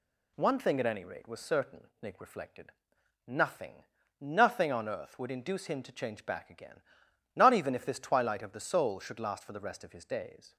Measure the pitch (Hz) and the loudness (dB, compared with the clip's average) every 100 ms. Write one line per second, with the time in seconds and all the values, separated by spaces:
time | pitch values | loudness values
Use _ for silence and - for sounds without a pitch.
0 | _ _ _ - 190 262 196 139 117 107 | _ _ _ 2 2 4 2 2 2 0
1 | 87 92 - 113 - 151 127 - - _ | -8 -14 -12 -12 0 0 0 -10 -20 _
2 | 110 - 90 98 80 - - _ _ _ | -12 -12 -12 -10 -12 -14 -20 _ _ _
3 | _ _ - 135 202 - 78 - _ _ | _ _ -8 0 0 0 -16 -16 _ _
4 | _ _ 143 165 226 - 160 120 107 95 | _ _ -2 6 6 6 2 2 -2 -4
5 | 71 - 127 127 123 190 - 143 - - | -8 -8 -6 -6 -4 -4 -4 -6 -6 -8
6 | 120 107 - 87 - 82 69 - _ _ | -8 -6 -6 -6 -8 -18 -18 -18 _ _
7 | _ _ _ - 233 233 135 123 - 131 | _ _ _ 6 8 8 2 0 -2 -6
8 | - 131 120 104 104 104 - 185 131 95 | 2 4 4 -2 -6 -12 0 2 2 -2
9 | - 117 110 95 - 104 98 - 95 87 | -8 -6 -4 -4 -8 -8 -8 -8 -14 -16
10 | - 120 90 - - | -6 -6 -6 -14 -20